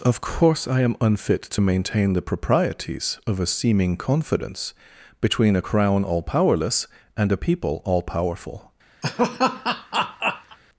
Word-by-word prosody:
"Of 125 -3 +3
course 165 -2 +2
I 130 +1 +2
am 120 -2 +2
unfit 105 -3 +1
to - - -2
maintain 100 +1 +2
the 90 - +1
proprieties - - -1
of 95 -4 -1
a 90 - -1
seeming 95 -4 +2
confidence 140 - -2 0.5
between 105 -4 +3
a 90 - -2
Crown 100 -2 +2
all 85 -2 -1
powerless - - +2 0.3
and 105 -1 +2
a - - +2
people 170 - -2
all 90 -3 +1
powerful. 85 0 -6
100 Hz, 130 wpm, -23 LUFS, 90-115 Hz, 0.5 s, Of